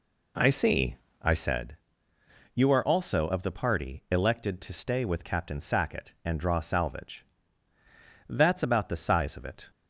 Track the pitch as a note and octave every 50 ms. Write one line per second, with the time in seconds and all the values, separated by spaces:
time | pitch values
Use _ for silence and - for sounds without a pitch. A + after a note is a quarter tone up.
0 | _ _ _ _ _ _ _ - - C3+ C3+ - - A3+ - C#2+ C2 A#1+ - -
1 | _ _ _ _ - E2 E2 - - D2 B1+ A#1+ A#1 A#1+ D2 _ _ _ _ _
2 | _ _ _ _ _ _ - - - _ _ A#2 C3 C#3 C#3 C3 - A#2+ D#3+ F#3
3 | E3+ - - F2 D#2 E2 F#2 F2+ - G2 F2+ - - B2 A2 D#2 C#2+ C2+ C#2 C#2+
4 | _ _ F#2 F2+ F#2+ A2 A#2 - - G#2 F#2 F2+ - - F#2 - - - B2 B2+
5 | B2+ G2+ E2+ E2 - - F#2 F2 E2+ - D2+ C#2+ - - A#2+ G2+ E2+ D#2 - -
6 | - - _ _ _ E2+ F2 D2+ D#2+ F2+ F2 E2 - - - F2+ E2+ D2 C2+ -
7 | - - - - _ _ _ _ _ _ _ _ _ _ _ _ _ _ - -
8 | - - - - _ - A#2 A#2+ D3+ F3 F3 - - B2 A#2+ A2 G2 - E2+ -
9 | - - G2 E2+ D2+ C#2+ - - B1+ C2 C2+ - - - _ _ _